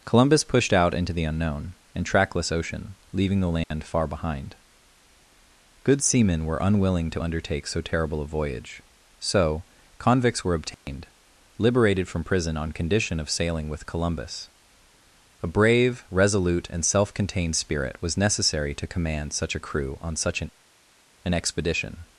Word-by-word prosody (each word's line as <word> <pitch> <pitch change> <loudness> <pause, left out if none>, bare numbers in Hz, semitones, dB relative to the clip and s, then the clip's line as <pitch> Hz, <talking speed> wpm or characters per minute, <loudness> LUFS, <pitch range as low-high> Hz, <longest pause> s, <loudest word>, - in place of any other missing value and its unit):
Columbus 140 +6 +6
pushed 125 -4 +2
out 85 -3 +5
into 90 +2 -2
the 85 -1 -2
unknown 80 +2 -4 0.2
and - - -4
trackless 90 -4 +2
ocean, 95 +5 -5 0.2
leaving 95 +1 +1
the 90 -2 0
land 80 -2 -3
far 80 +2 -1
behind. 75 -1 -7 1.3
Good 135 +2 +4
seamen 95 - +4
were 80 0 -2
unwilling 95 -4 +2
to - - -5
undertake 80 -3 -4
so - - -3
terrible 80 -2 -2
a - - -7
voyage, 75 -1 -6 0.4
so 80 +2 +1 0.3
convicts 120 0 +3
were 90 -2 +1
obtained, 70 -3 -8 0.5
liberated 105 -5 +4
from 85 -2 -5
prison 85 -4 -1
on 75 +1 -5
condition 85 +1 0
of 75 - -8
sailing 80 -2 -1
with 75 +2 -9
Columbus. 85 -2 -5 0.9
A - - -4
brave, 120 +6 +4
resolute 90 -2 +2
and 85 -3 -2
self 100 0 +3
contained 90 -5 -2
spirit 75 -6 -2
was 85 0 -3
necessary 95 -8 +2
to - - -7
command 75 -4 -4
such - - -1
a - - -5
crew 70 -2 -5
on 80 -1 -7
such - - -1
an - - -7 0.8
an 90 - +1
expedition. 85 0 -2
85 Hz, 150 wpm, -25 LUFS, 80-100 Hz, 1.3 s, Columbus